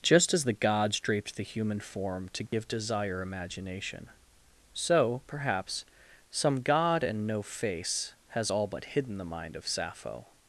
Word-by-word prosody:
Just 170 +1 +8
as 180 -4 +5
the 120 -3 +2
gods 105 0 +3
draped 105 -2 -1
the 105 - -4
human 105 0 -3
form 95 -3 -6
to 125 - -3
give 110 0 -3
desire 105 -5 -2
imagination, 95 0 -7 0.7
so, 135 -8 +4
perhaps, 130 -10 -2 0.5
some 140 -4 +3
god 165 +4 +4
and 110 -3 -1
no 105 -1 -1
face - - -2 0.2
has 110 -4 0
all 105 +1 +2
but 95 - -8
hidden 125 -9 -2
the 95 - -7
mind 85 -1 -8
of - - -9
Sappho. - - -4
105 Hz, 155 wpm, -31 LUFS, 95-125 Hz, 0.7 s, Just